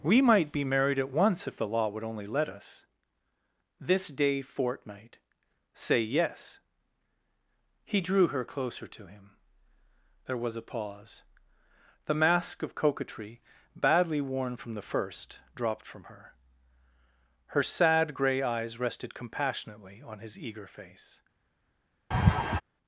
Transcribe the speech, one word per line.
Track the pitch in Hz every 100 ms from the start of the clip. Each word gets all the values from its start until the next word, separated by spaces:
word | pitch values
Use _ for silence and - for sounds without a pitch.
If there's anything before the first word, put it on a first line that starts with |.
"We | 147 233
might | 262 214 151
be | 147
married | 139 135 139 135
at | 135
once | 135 208 185 -
if | -
the | 107
law | 113 110
would | 104
only | 113 110
let | 101 131 156
us. | 101 - - _ _ _ _ _ _ _ _ _ _
This | 135 185 185
day | 135 143 139
fortnight! | 135 - 123 120 104 101 113 - _ _ _ _ _
Say | - - 127
Yes!" | 110 139 170 - - - _ _ _ _ _ _ _ _ _ _ _ _
He | - 202
drew | 175 196 175
her | 135
closer | 120 - 127 - 107
to | -
him. | 92 101 98 _ _ _ _ _ _ _ _ _
There | - 127
was | 120
a | 113
pause. | - 120 104 101 107 - _ _ _ _ _ _ _ _
The | -
mask | 151 156 175 175 -
of | 156
coquetry | - 151 139 127 - 107 120 _ - _
badly | - 135 165 170 151
worn | 139 131 127 123
from | 120
the | 110
first | - 127 98 - - - _
dropped | - 117 110
from | - 104
her. | 90 104 - _ _ _ _ _ _ _ _ _ _ _ _
Her | 147
sad | 135 - 170 160 156
gray | 139 135 131
eyes | 131 117 117 117
rested | 123 - 123
compassionately | - 120 - 143 135 - 107 95 101
on | 123 104
his | 107 98
eager | 127 107 95
face. | - 92 95 - - _ _ _ _ _ _ _ _ _ - - - - - _ _